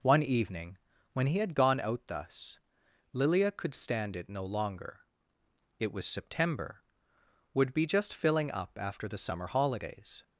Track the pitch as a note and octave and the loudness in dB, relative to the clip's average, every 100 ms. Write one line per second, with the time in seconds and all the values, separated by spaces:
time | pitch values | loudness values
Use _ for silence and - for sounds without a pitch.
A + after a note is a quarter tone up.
0 | C3 D3+ C3 B2 G#2 F2 E2+ F#2+ _ _ | 8 6 6 2 0 -4 -8 -14 _ _
1 | _ C3+ C3+ F3+ G#3+ D3 C3 C3 G#2+ A#2+ | _ 0 2 2 0 4 4 4 0 -4
2 | - D#2+ - - - - _ _ _ _ | -4 -8 -6 -12 -12 -12 _ _ _ _
3 | _ B2 C#3 F3+ G3+ - - - - A2+ | _ 0 2 4 2 0 -4 -2 0 -2
4 | G#2+ F2+ E2+ G2 F#2+ G#2 G#2+ F#2+ - - | -2 -6 -8 -6 -4 0 -2 -4 -12 -16
5 | _ _ _ _ _ _ _ _ G#2+ G2+ | _ _ _ _ _ _ _ _ -4 -2
6 | - - - - E3+ C#3 - - _ _ | -2 -2 -6 -2 -2 -2 -8 -12 _ _
7 | _ _ _ _ _ C3+ C3 D#3 D#3+ G3 | _ _ _ _ _ 0 2 2 2 2
8 | G3+ - D#3 D#3 D3+ G2+ F#2 - G2 - | 0 0 2 2 0 -4 -8 -6 -8 -6
9 | G#2+ G#2 - F2 F2+ C3 C#3+ A#2 D2+ - | -6 -4 -4 -4 -2 0 2 0 -6 -8
10 | - - _ | -8 -8 _